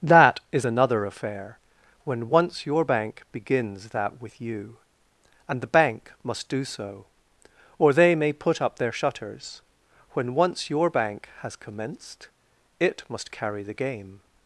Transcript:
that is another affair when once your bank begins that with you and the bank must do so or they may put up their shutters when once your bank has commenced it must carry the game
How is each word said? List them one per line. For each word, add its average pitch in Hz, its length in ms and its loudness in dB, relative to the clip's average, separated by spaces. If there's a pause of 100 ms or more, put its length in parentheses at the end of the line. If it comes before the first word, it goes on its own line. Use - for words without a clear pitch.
that 156 360 8 (120)
is 131 140 0
another 117 420 2
affair 104 520 -10 (480)
when 117 240 -4
once 170 380 2
your 156 180 0
bank 110 380 -2 (100)
begins 110 560 -2
that 110 320 -4
with 113 220 -16
you 113 340 -10 (720)
and 123 140 -6
the 120 40 -8
bank 156 440 2 (120)
must - 280 -8
do 135 140 -2
so 101 420 -12 (720)
or 147 160 6
they 175 200 6
may 151 180 0
put 160 280 -2
up 123 160 -2
their 120 160 -4
shutters - 720 -8 (480)
when 123 240 -4
once 170 340 0
your 156 220 0
bank 107 380 -4 (120)
has - 160 -10
commenced - 720 -12 (500)
it - 300 -2
must 117 220 -10
carry 104 320 -8
the 101 100 -12
game 101 460 -8 (260)